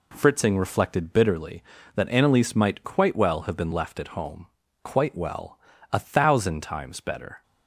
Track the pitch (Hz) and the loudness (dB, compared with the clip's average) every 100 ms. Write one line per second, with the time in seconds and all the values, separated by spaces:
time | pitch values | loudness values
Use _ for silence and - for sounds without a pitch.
0 | _ - 147 139 110 95 92 - 92 95 | _ 2 2 4 0 2 0 0 0 -2
1 | 85 110 110 82 80 85 _ - - - | 0 2 2 0 -6 -16 _ -20 -10 -4
2 | 95 123 143 127 117 107 104 - - - | 0 2 4 4 4 2 2 0 -4 0
3 | 190 107 95 80 90 80 82 82 80 - | 0 2 0 0 -6 -4 -4 -4 -6 -10
4 | 73 - 76 80 90 _ _ _ - 127 | -10 -10 -10 -12 -20 _ _ _ -4 -2
5 | 147 87 82 - 50 - _ _ - 95 | -2 -4 -6 -6 -12 -18 _ _ -4 -4
6 | - 147 151 135 92 78 - 80 65 - | 0 2 4 4 0 -4 -6 -10 -10 -10
7 | - - - - _ _ | -8 -8 -10 -18 _ _